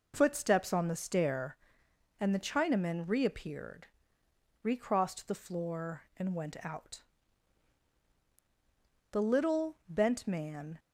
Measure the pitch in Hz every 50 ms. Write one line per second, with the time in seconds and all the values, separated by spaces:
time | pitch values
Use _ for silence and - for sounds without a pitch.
0 | _ _ - - 285 285 285 - - - 208 185 - - - 180 170 170 165 -
1 | - - - 185 170 143 131 131 127 139 - _ _ _ _ _ _ _ _ _
2 | _ _ _ _ 208 196 196 196 - - - 285 320 349 262 202 175 170 165 170
3 | 170 170 214 269 269 208 285 - - 156 147 139 - - - - - - _ _
4 | _ _ _ _ _ _ _ _ _ _ _ _ - 220 254 247 - - 220 190
5 | 185 180 - - - - 196 - - - 180 170 170 170 165 165 165 165 160 147
6 | - _ _ - 185 190 180 170 156 151 151 - - 160 156 - - - - -
7 | _ _ _ _ _ _ _ _ _ _ _ _ _ _ _ _ _ _ _ _
8 | _ _ _ _ _ _ _ _ _ _ _ _ _ _ _ _ _ _ _ _
9 | _ _ - 208 214 220 240 277 294 320 311 311 320 320 311 _ _ - 160 180
10 | 214 233 247 - - 214 180 165 151 151 151 147 147 156 165 - _ _